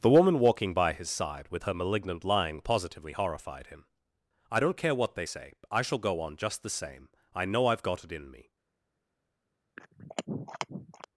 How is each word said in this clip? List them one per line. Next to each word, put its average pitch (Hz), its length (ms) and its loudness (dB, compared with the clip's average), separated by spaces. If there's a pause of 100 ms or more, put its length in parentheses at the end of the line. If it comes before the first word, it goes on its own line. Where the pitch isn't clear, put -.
The 113 80 6
woman 165 300 8
walking 113 340 4
by 85 200 4
his 82 180 -8
side 76 380 -4
with 87 140 -6
her 95 120 -2
malignant 90 480 -2
lying 87 380 0
positively 87 500 -4
horrified 76 560 -6
him. - 180 -20 (640)
"I 113 80 2
don't 160 160 2
care 156 200 0
what 123 180 0
they 85 140 -6
say. - 300 -12 (180)
I 113 100 2
shall 127 160 -2
go 98 220 0
on 80 160 -6
just - 260 -4
the 107 80 -6
same. 67 380 -8 (260)
I 92 100 -2
know 113 220 2
I've 117 160 2
got 90 220 -2
it 82 80 -12
in 73 180 -10
me. - 200 -20 (2750)